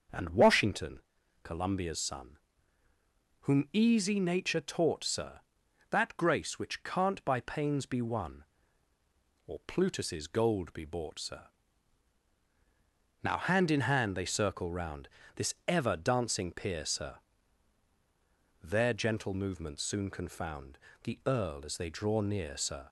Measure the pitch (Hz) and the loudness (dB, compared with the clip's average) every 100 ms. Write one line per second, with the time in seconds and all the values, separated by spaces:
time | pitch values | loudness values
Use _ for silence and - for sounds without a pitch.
0 | _ 87 87 90 220 - 110 - 78 76 | _ -6 -2 8 8 8 2 0 -8 -10
1 | _ _ _ _ - 82 92 95 87 78 | _ _ _ _ -10 -4 0 0 -2 -4
2 | - 69 64 73 _ _ _ _ _ _ | -6 -8 -14 -20 _ _ _ _ _ _
3 | _ _ _ _ - 139 143 208 233 226 | _ _ _ _ 2 2 4 4 6 4
4 | 185 202 175 180 - 165 - - 160 101 | 2 2 2 0 0 -2 -2 2 2 2
5 | - - 71 65 _ _ _ _ _ 185 | -4 -4 -6 -12 _ _ _ _ _ -2
6 | 226 - 170 127 - - 104 - - 185 | 0 0 2 2 -2 -8 -6 -6 -4 0
7 | 190 196 - 123 - - 147 143 - 123 | 0 0 -2 -2 -2 -2 0 0 0 -2
8 | 117 113 80 71 - _ _ _ _ _ | 0 -2 -4 -10 -20 _ _ _ _ _
9 | _ _ _ _ - 78 - - 185 - | _ _ _ _ -12 -12 -4 0 0 0
10 | - 82 76 113 117 104 82 - 76 85 | -4 -6 -2 2 2 2 -4 -8 -8 -6
11 | 78 - - 73 - _ _ _ _ _ | -6 -8 -12 -12 -18 _ _ _ _ _
12 | _ _ _ _ _ _ _ _ _ _ | _ _ _ _ _ _ _ _ _ _
13 | _ _ 101 87 - 190 175 147 117 139 | _ _ -2 0 4 4 4 4 4 4
14 | 110 92 90 - 101 - 90 87 85 71 | 2 0 -2 2 0 0 -4 -4 -4 -8
15 | 67 - - - - - - 175 117 87 | -14 -20 -16 -4 -4 -2 0 2 2 2
16 | 85 123 117 - 90 - 107 82 73 - | 2 2 2 -2 -4 -4 -4 -4 -4 -4
17 | 69 - _ _ _ _ _ _ _ _ | -6 -10 _ _ _ _ _ _ _ _
18 | _ _ _ _ _ _ 85 104 120 104 | _ _ _ _ _ _ -2 2 2 2
19 | 113 110 - 95 98 90 80 69 - 104 | 0 0 -2 -2 -2 -4 -8 -6 -4 -2
20 | 98 - 87 - 85 73 67 67 - - | -4 -4 -8 -6 -6 -6 -12 -18 -20 -12
21 | - - - 127 90 71 73 - 85 - | -10 -4 0 0 0 -4 -10 -6 -6 -2
22 | 107 110 101 101 76 71 - 71 - | 0 2 0 -2 -4 -6 -6 -6 -10